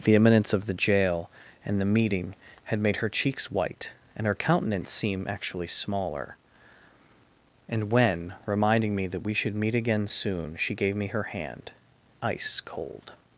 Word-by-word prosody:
The 110 - +7
imminence 110 0 +7
of 105 -1 +1
the 95 - -2
jail 95 -3 +2 0.4
and 100 0 -1
the 95 - 0
meeting 100 -3 +1 0.3
had 110 - -2
made 105 -1 +2
her 110 - -1
cheeks 135 +6 0
white - - -3 0.3
and 110 - -4
her 100 - +2
countenance 110 - +1
seem 95 -3 +1
actually 95 -3 -5
smaller; 90 -9 -2 1.3
and 110 -3 -2
when, 95 -7 +3
reminding 105 0 +2
me 95 -1 -1
that 95 0 -7
we 105 - -2
should 105 0 0
meet 110 +2 0
again 110 -3 +1
soon, 85 -7 -2
she 110 - 0
gave 100 0 0
me 105 -1 -2
her - - -3
hand, - - -8 0.5
ice - - 0
cold. - - -11
105 Hz, 160 wpm, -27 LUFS, 95-110 Hz, 1.3 s, The